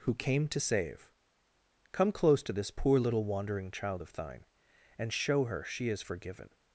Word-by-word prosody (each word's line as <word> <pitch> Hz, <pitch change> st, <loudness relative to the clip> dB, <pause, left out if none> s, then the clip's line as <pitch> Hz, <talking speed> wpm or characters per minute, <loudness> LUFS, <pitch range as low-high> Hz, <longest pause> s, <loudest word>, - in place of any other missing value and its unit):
who 125 Hz, -, 0 dB
came 140 Hz, +2 st, +1 dB
to 145 Hz, -, -2 dB
save, 145 Hz, -, -1 dB, 0.8 s
come 190 Hz, +3 st, +4 dB
close 155 Hz, -8 st, +5 dB
to -, -, -5 dB
this 100 Hz, 0 st, -3 dB
poor 135 Hz, +4 st, +4 dB
little 115 Hz, -3 st, +2 dB
wandering 100 Hz, -2 st, -4 dB
child 95 Hz, -3 st, -5 dB
of 75 Hz, -, -15 dB
Thine 65 Hz, -1 st, -10 dB, 0.5 s
and 115 Hz, 0 st, -4 dB
show 140 Hz, +4 st, +3 dB
her 115 Hz, -, -5 dB
she 120 Hz, -1 st, -4 dB
is 105 Hz, -, -3 dB
forgiven! 90 Hz, +1 st, -10 dB
115 Hz, 180 wpm, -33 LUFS, 100-135 Hz, 0.8 s, close